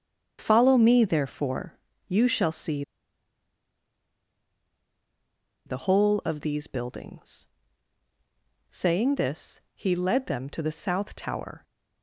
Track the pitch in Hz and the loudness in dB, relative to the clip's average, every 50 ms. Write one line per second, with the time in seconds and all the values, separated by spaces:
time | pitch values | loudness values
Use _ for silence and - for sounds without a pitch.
0 | _ _ _ _ _ _ _ - - - 214 349 - 262 262 247 226 233 247 247 | _ _ _ _ _ _ _ -14 0 4 4 6 6 6 6 6 6 6 6 6
1 | 233 - 165 151 139 - - - 147 127 131 139 - 175 _ _ _ _ _ _ | 4 4 2 0 0 -2 -4 -4 -4 -2 -2 -6 -8 -10 _ _ _ _ _ _
2 | _ _ 175 202 247 240 - - 185 160 165 - - - 151 143 143 _ _ _ | _ _ 0 2 2 2 2 0 0 -2 -2 -4 -4 -4 -4 -4 -6 _ _ _
3 | _ _ _ _ _ _ _ _ _ _ _ _ _ _ _ _ _ _ _ _ | _ _ _ _ _ _ _ _ _ _ _ _ _ _ _ _ _ _ _ _
4 | _ _ _ _ _ _ _ _ _ _ _ _ _ _ _ _ _ _ _ _ | _ _ _ _ _ _ _ _ _ _ _ _ _ _ _ _ _ _ _ _
5 | _ _ _ _ _ _ _ _ _ _ _ _ _ _ 127 127 - - 185 202 | _ _ _ _ _ _ _ _ _ _ _ _ _ _ -10 -6 0 2 2 2
6 | 208 208 208 202 - 160 156 151 - 156 147 147 147 - - 120 120 123 - - | 4 2 0 0 -2 -4 -6 -4 -4 -4 -4 -4 -6 -6 -6 -6 -6 -4 -8 -10
7 | - - - 151 _ - - - - _ _ _ _ _ _ _ _ _ _ _ | -12 -12 -14 -16 _ -16 -16 -16 -16 _ _ _ _ _ _ _ _ _ _ _
8 | _ _ _ _ _ _ _ _ _ _ _ _ _ _ - - - - 170 180 | _ _ _ _ _ _ _ _ _ _ _ _ _ _ -10 -2 0 0 2 2
9 | 233 269 285 247 151 127 160 - - - - - _ _ _ _ - 190 180 175 | 2 0 0 0 0 -2 -2 -6 -10 -12 -14 -16 _ _ _ _ -2 -2 0 0
10 | 180 180 208 262 262 - 147 123 131 143 - - 143 156 151 - - 196 180 190 | 0 0 0 0 0 -2 -6 -6 -6 -8 -8 -4 -4 -4 -4 -4 -4 -4 -2 -2
11 | 208 - - - - 127 127 - - - - 156 _ _ _ _ _ _ _ _ | -4 -6 -10 -10 -8 -6 -6 -6 -8 -10 -12 -14 _ _ _ _ _ _ _ _